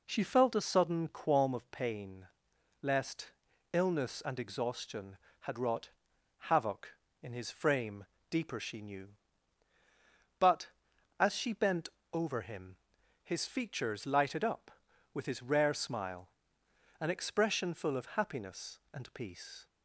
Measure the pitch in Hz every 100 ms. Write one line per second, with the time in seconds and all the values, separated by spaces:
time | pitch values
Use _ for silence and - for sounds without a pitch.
0 | - - 185 262 262 214 - 185 165 170
1 | 160 - - 143 135 123 _ - 127 107
2 | 98 95 92 _ _ _ _ _ 139 139
3 | 127 - - _ _ _ _ 170 185 165
4 | 123 - 151 127 104 - 120 120 - 107
5 | 98 95 _ _ - 117 123 113 - _
6 | _ _ _ _ - 160 110 98 - -
7 | _ _ 139 120 113 - 156 139 110 101
8 | 98 _ _ 160 160 117 - 113 104 98
9 | 98 101 _ _ _ _ _ _ _ _
10 | _ _ _ _ 185 160 - _ _ _
11 | _ _ 196 - 240 208 202 175 - _
12 | _ 165 165 127 107 98 92 92 _ _
13 | _ _ - 170 - - 233 - 120 104
14 | 139 139 143 156 220 - - - _ _
15 | _ 147 139 120 123 147 147 143 - 120
16 | 92 90 90 _ _ _ _ _ _ _
17 | 160 180 - - 214 - 180 165 165 131
18 | - - 208 135 95 - - - _ -
19 | - - 110 87 - - - _